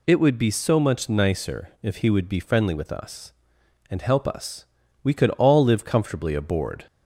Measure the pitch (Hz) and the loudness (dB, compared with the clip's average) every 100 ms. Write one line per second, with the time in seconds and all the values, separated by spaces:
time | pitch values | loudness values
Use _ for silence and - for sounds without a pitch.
0 | - 170 151 120 113 - - 160 143 123 | 2 4 4 2 -2 -2 0 2 2 0
1 | - 107 98 92 - 58 - _ 107 - | -2 2 2 0 -6 -10 -12 _ -8 -2
2 | 113 101 92 95 - 113 104 76 73 - | 0 0 0 -6 0 0 0 -2 -6 -10
3 | - - - _ _ _ _ _ _ - | -12 -18 -20 _ _ _ _ _ _ -8
4 | 120 135 - - - - _ _ _ _ | -2 -2 -2 -8 -12 -16 _ _ _ _
5 | 135 143 120 - 127 151 127 110 - 117 | -4 0 0 4 4 6 4 2 2 -2
6 | - 82 80 73 73 85 62 50 - _ | -2 -6 -4 -4 -2 -4 -4 -8 -18 _